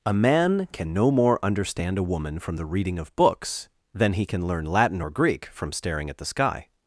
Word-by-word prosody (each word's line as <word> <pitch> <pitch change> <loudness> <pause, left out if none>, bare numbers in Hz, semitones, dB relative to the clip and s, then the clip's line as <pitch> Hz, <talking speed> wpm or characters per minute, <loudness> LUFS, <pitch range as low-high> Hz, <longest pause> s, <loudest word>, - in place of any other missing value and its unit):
A 105 - 0
man 170 - +4
can 80 -3 -7
no 115 +9 +4
more 120 -2 +5
understand 95 -2 -1
a - - +1
woman 80 -3 -4
from 95 -1 -6
the 80 0 -6
reading 90 +2 -3
of 80 -2 -10
books - - +2 0.3
than 105 -4 +2
he 105 +1 -1
can 90 -2 -4
learn 85 -3 -3
Latin 95 +2 +2
or 75 -2 -5
Greek - - +1
from - - -9
staring 75 -4 -4
at 70 - -11
the - - -12
sky." - - -1
95 Hz, 220 wpm, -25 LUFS, 80-110 Hz, 0.3 s, more